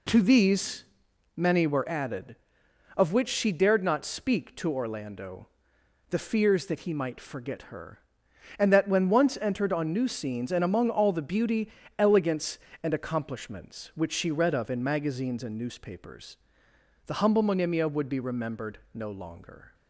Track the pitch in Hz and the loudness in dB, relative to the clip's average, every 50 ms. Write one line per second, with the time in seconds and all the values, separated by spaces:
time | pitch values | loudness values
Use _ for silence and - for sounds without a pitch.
0 | _ - - 226 185 190 262 247 196 190 196 190 - - - - - _ _ _ | _ 4 4 4 6 8 6 6 6 6 4 2 0 -6 -8 -10 -14 _ _ _
1 | _ _ _ _ _ _ _ - 170 180 180 175 165 151 143 139 - - 170 151 | _ _ _ _ _ _ _ 0 2 2 4 4 2 2 2 0 0 -2 -4 -4
2 | 139 120 110 92 - - 143 _ _ _ _ _ _ _ _ _ _ _ - - | -4 -4 -6 -8 -8 -12 -20 _ _ _ _ _ _ _ _ _ _ _ 2 2
3 | 190 156 180 247 254 - - - - 220 175 147 190 202 220 214 185 185 156 139 | 2 4 4 0 0 0 -4 -2 -2 -2 2 4 4 4 4 4 2 0 -2 -2
4 | - - - - _ 254 254 175 - - _ - - 165 143 131 123 113 110 107 | -4 -8 -8 -6 _ 0 0 0 0 -6 _ -4 -4 -2 -2 -2 -4 -4 -6 -8
5 | 104 104 101 98 98 92 92 98 98 _ _ _ _ _ _ _ _ _ _ _ | -8 -10 -12 -12 -12 -12 -12 -14 -16 _ _ _ _ _ _ _ _ _ _ _
6 | _ _ - 165 - - - 220 208 208 196 175 - - 160 - - 180 160 147 | _ _ -4 -4 -4 0 2 4 4 4 4 2 2 -4 -6 -6 -4 -6 -6 -4
7 | 131 127 120 - - - - 135 120 135 120 - - - 117 90 82 92 98 _ | -6 -6 -8 -12 -16 -12 -12 -10 -8 -8 -8 -8 -10 -16 -14 -14 -14 -16 -18 _
8 | _ _ _ _ _ _ _ _ - - - - 202 202 196 196 196 202 190 190 | _ _ _ _ _ _ _ _ -20 -20 -2 2 4 6 6 6 6 4 2 2
9 | 190 185 202 247 285 262 - - 208 208 190 - 202 185 180 165 160 156 165 214 | 4 4 4 4 4 4 2 -2 -2 -4 -2 0 -2 0 0 -2 -2 -2 -2 -2
10 | 254 247 - - - 135 123 120 123 - 180 175 180 180 196 226 240 226 - - | -2 -2 -4 -4 -4 -4 -4 -4 -4 -2 0 0 0 2 2 2 0 0 2 2
11 | 208 202 180 165 143 135 180 214 233 220 226 220 214 220 - - - - _ - | 2 2 2 0 -4 -2 -2 -2 0 0 0 -2 -2 -6 -10 -20 -20 -14 _ 2
12 | 214 208 208 202 156 165 156 151 - - - - - - - - - 160 160 147 | 4 6 6 6 4 2 -2 -2 -4 -6 -8 -10 -16 -20 -16 -6 -2 -2 -2 -2
13 | - - 160 160 139 - 135 - - - 104 90 - - - - - - _ 156 | -4 -2 -4 -4 -2 -4 -10 -10 -8 -12 -12 -12 -14 -16 -16 -18 -18 -14 _ -2
14 | 160 156 - - - 170 147 147 165 175 151 127 110 - 127 123 123 135 151 151 | -2 -2 -2 -2 -2 -2 0 2 2 2 2 0 -2 -2 -4 -2 0 0 -2 0
15 | 147 147 131 123 131 127 123 113 127 113 107 110 120 120 - - - - 92 87 | -2 -2 -4 -2 -4 -4 -4 -4 -6 -8 -6 -6 -6 -8 -8 -12 -14 -14 -14 -12
16 | - - 58 - - - - _ _ _ _ _ _ _ _ _ _ _ _ _ | -14 -16 -16 -16 -18 -20 -20 _ _ _ _ _ _ _ _ _ _ _ _ _
17 | _ - 143 - 196 214 214 226 214 208 196 185 175 175 170 160 160 156 143 151 | _ -10 -4 0 2 4 4 4 2 2 2 2 0 0 0 0 0 0 0 -2
18 | 147 123 139 131 120 127 123 120 113 113 113 104 113 110 104 - _ _ _ 110 | -2 -2 -4 -4 -4 -4 -4 -4 -4 -6 -6 -6 -8 -10 -10 -12 _ _ _ -10
19 | 110 107 101 98 92 85 85 92 98 - - - - - _ _ _ | -8 -8 -8 -10 -12 -12 -14 -16 -18 -20 -20 -20 -20 -20 _ _ _